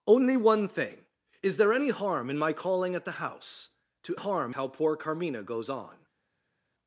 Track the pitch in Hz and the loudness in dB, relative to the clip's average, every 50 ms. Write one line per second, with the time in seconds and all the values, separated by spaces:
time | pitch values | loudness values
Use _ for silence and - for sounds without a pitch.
0 | _ - 220 262 262 247 262 254 214 220 220 220 208 185 - 165 131 101 - - | _ 6 6 8 8 4 4 4 6 4 4 4 2 -2 -2 -4 -6 -6 -6 -16
1 | - _ _ _ _ _ _ _ - 196 165 165 214 202 226 262 294 269 214 - | -20 _ _ _ _ _ _ _ -4 -2 2 4 4 4 4 2 2 0 0 -2
2 | 202 196 170 139 117 127 139 147 151 160 151 - - 180 185 185 185 180 180 170 | -2 -2 -2 -2 -2 -4 -2 0 0 0 -2 -2 -2 -2 0 0 0 -2 -4 -6
3 | - 180 156 - 165 135 - - - - - - - - _ _ _ _ _ _ | -6 -8 -8 -8 -8 -8 -10 -10 -10 -10 -10 -10 -12 -14 _ _ _ _ _ _
4 | - - 175 - - 202 196 165 135 117 123 135 135 131 - - 156 156 156 151 | -10 -10 -8 -6 -4 -2 -2 -2 -2 -4 -4 -6 -6 -6 -2 0 0 0 0 0
5 | 156 156 156 165 180 165 131 110 98 90 117 113 110 107 135 123 98 - - - | -4 -6 -4 -4 -4 -4 -4 -6 -6 -6 -6 -6 -4 -4 -6 -8 -8 -14 -20 -20
6 | _ _ _ _ _ _ _ _ _ _ _ _ _ _ _ _ _ | _ _ _ _ _ _ _ _ _ _ _ _ _ _ _ _ _